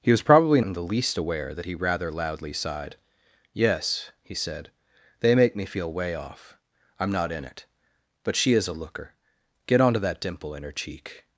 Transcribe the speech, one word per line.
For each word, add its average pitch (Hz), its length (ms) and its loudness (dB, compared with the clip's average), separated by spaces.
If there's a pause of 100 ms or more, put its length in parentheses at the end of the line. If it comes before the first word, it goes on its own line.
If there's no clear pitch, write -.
He 120 100 4
was 117 120 4
probably 151 400 6
in 98 80 -4
the 87 100 -4
least 104 360 -2
aware 78 360 -4
that 80 120 -8
he 90 80 -6
rather 87 380 -2
loudly 78 420 -6
sighed. 76 420 -8 (560)
"Yes," - 600 -2 (100)
he - 120 -16
said, 76 360 -8 (500)
"they 117 160 6
make 123 200 6
me 98 100 -4
feel 85 260 -6
'way 87 220 -4
off. 76 420 -12 (420)
I'm 98 140 -2
not 85 200 -2
in 80 120 -8
it. - 220 -16 (580)
But 107 120 -2
she 127 180 2
is 101 140 4
a 90 40 -6
looker. - 420 -12 (520)
Get 123 160 6
onto 117 180 4
that 92 220 -4
dimple 78 320 -8
in 71 100 -10
her 71 80 -10
cheek." - 540 -14 (120)